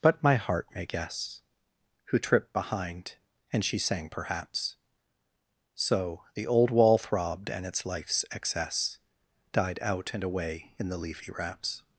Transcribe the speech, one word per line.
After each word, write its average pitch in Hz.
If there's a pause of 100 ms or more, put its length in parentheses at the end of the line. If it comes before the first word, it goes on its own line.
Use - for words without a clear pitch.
But -
my 143
heart 101
may 90
guess - (640)
Who -
tripped -
behind; 90 (360)
and 110
she -
sang 82
perhaps: - (1000)
So, 92 (100)
the 107
old 120
wall 113
throbbed, 90
and 95
its -
life's 90
excess - (540)
Died 92
out 98
and 95
away 85
in 98
the 90
leafy 82
wraps! - (160)